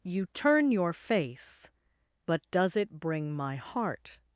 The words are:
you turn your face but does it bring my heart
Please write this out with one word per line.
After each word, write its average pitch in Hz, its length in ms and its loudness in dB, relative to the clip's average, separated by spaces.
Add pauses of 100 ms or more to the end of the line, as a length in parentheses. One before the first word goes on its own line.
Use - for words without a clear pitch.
you 185 240 -2
turn 294 440 4
your 175 220 2
face - 760 -4 (560)
but 165 240 0
does 185 260 2
it 208 240 -2
bring 156 360 -4
my 135 220 -4
heart - 640 -6 (140)